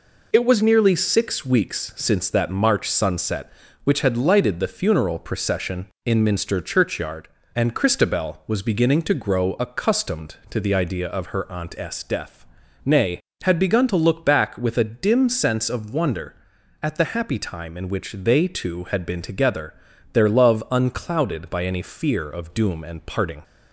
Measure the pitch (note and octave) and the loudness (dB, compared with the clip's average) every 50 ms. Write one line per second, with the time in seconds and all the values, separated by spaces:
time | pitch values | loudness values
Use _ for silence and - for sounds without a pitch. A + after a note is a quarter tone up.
0 | _ _ _ _ _ _ - A#3 A#3+ A#3 B3+ G#3 G#3 A3+ A3+ A3+ G#3+ G3 F3+ - | _ _ _ _ _ _ 2 4 6 6 4 4 6 4 4 6 6 4 4 4
1 | - - - A3+ A3+ A3+ - - - C3 B2+ A#2 F#2+ - - - - - - - | 0 2 2 0 0 0 -8 -8 0 2 2 2 2 0 -6 -10 -10 -12 -12 -6
2 | - - A2 F#2 - - - G2+ F2 D#2+ F#2+ G2 G#2 A2 G#2+ G2 - - - - | 0 0 0 0 0 0 0 0 0 0 -2 0 2 2 2 2 -2 -4 -2 0
3 | G#2+ G2 F2+ E2+ - - F#2 D2+ C#2 - - - - - _ _ - C#3+ C#3 - | 0 0 -2 -2 -4 -6 -6 -6 -8 -12 -20 -20 -20 -20 _ _ 0 0 0 2
4 | - C3+ A#2 A#2+ B2+ D#3+ G3+ G#3 E3+ A2 F2 E2+ A#2 A2+ - - F3 G3+ G#3+ D3 | 2 0 0 2 2 4 4 4 4 2 0 0 -4 -6 -4 -2 0 2 2 2
5 | G#2+ F2 E2 E2+ - - - - - - F#2 E2+ - - F#2 F2+ G2 - _ _ | 2 0 -2 -6 -6 -6 -6 -4 -2 -4 -4 -4 -4 -6 -6 -8 -8 -12 _ _
6 | _ A#2+ A2+ A2+ A2 G#2+ G2+ F#2+ - - G2+ F#2 E2 - - F#3 - - - - | _ 2 2 4 4 4 2 0 0 -2 -2 -2 -2 0 2 2 2 2 -2 -6
7 | E2 D#2 D#2+ D#2+ - _ _ _ _ _ _ B2 A#2 A#2+ A#2 - - C4 - - | -6 -6 -8 -12 -14 _ _ _ _ _ _ -2 -2 0 0 0 0 0 4 2
8 | B2 F2 F2+ F2 D#2+ D#2 D#2 - _ - A2 F#2+ F#2+ A2+ G#2 G#2 A#2+ B2+ C#3 E3 | 2 2 2 -2 -2 -4 -8 -10 _ -4 -4 -2 0 -2 0 2 2 4 4 2
9 | D#3+ - F#3+ C3+ - G2 F#2+ F#2 F#2 F#2+ - - B2 - - - - - G3+ - | 2 0 -2 -2 0 0 2 2 2 0 0 -2 -6 -6 -6 -2 0 0 0 0
10 | - - G2+ D#2 D#2+ D2+ - - - - - A2+ F#2+ G2+ F#2+ F#2+ F#2 E2+ F#2 F2+ | -2 -6 -8 -8 -8 -14 -16 -20 -20 -6 -6 -2 0 0 0 0 0 0 -2 -4
11 | F2+ F2 F2+ G2 F2 - - G2 - - F#2 F2 E2+ E2+ - - F#2 E2+ - - | -4 -4 -4 -6 -6 -4 -6 -6 -6 -6 -8 -8 -8 -8 -8 -10 -10 -10 -10 -12
12 | - - A2 F2 D#2 - _ _ - - - - - _ _ _ - C3 D3+ C#3 | -6 -4 -4 -4 -4 -10 _ _ -20 -20 -20 -20 -20 _ _ _ -2 2 2 2
13 | G#2+ F2+ F2 - _ _ _ _ - F#3 F3+ D#3+ F#3+ F3+ G3+ A#3+ C4 A#3+ G#3 E3+ | 2 0 -4 -8 _ _ _ _ 0 0 2 2 2 2 4 2 2 2 2 4
14 | D#3+ E3 D#3+ - - - D3 C3 A2 - - - A#2+ A#2 - B2+ A2+ G#2+ A2+ - | 4 2 2 2 2 2 2 2 2 0 -4 -4 -4 -2 0 0 -2 -2 -4 -2
15 | - G3+ A3+ B3+ C4 A#3+ - - - B2+ A2+ A2+ - - B2 A#2 G#2+ G#2+ A#2 D3+ | 2 2 4 4 4 2 0 0 0 0 0 0 -2 -4 -4 -6 -6 -6 -4 -2
16 | E3+ D3+ G#2+ E2+ D#2 - - - _ _ _ _ _ _ _ _ - D3+ - - | 0 0 -2 -4 -6 -10 -16 -20 _ _ _ _ _ _ _ _ -8 -6 -2 -2
17 | E3 - - A#3 A#3 - B2+ G#2+ - - - E2+ E2 E2 E2 F2 F#2 F2+ G2 F#2 | -2 -2 -2 -6 -4 -2 -4 -6 -4 -8 -10 -10 -10 -10 -8 -6 -4 -4 -4 -4
18 | - - - G2 F#2 A2+ B2 D3 F3 F3+ F3+ - - F2+ E2+ F2 F2 - - F#2 | -4 -8 -10 -2 2 2 4 4 2 0 -4 -4 -6 -4 -4 -4 -6 -4 -4 -4
19 | E2+ F2+ F2+ F2 E2+ - G2 - C3+ B2+ G2 E2+ D#2 D#2+ - - - _ - _ | -4 -4 -6 -6 -6 -8 -2 0 0 0 0 -4 -12 -12 -16 -20 -20 _ -20 _
20 | - - - A#2+ G#2+ G#2 G#2+ B2+ B2+ A#2+ A2+ A2 - - B2+ B2+ B2+ B2+ - - | -20 -2 2 4 4 4 6 6 6 6 4 2 -2 -2 0 2 2 0 -2 -4
21 | - - E3+ E3 C#3 G2 D#2+ D#2 E2+ - - F2+ F2+ F#2 F#2 F2+ F2 - - - | -8 -4 -2 0 0 0 -2 -8 -6 -6 -4 -2 -2 -2 -2 -4 -6 -8 -10 -4
22 | - D3+ A#2+ F2+ D#2 D2+ D2+ F2 E2+ D#2+ - A2+ A2 G2+ F2 D#2+ D#2 D#2+ E2+ D#2+ | -2 0 0 0 -2 -6 -8 -10 -10 -6 -2 0 0 0 0 -4 -8 -10 -10 -12
23 | - - - - G2+ E2 D#2 D2+ - _ _ _ _ _ | -12 -6 -2 -2 -2 -2 -4 -14 -18 _ _ _ _ _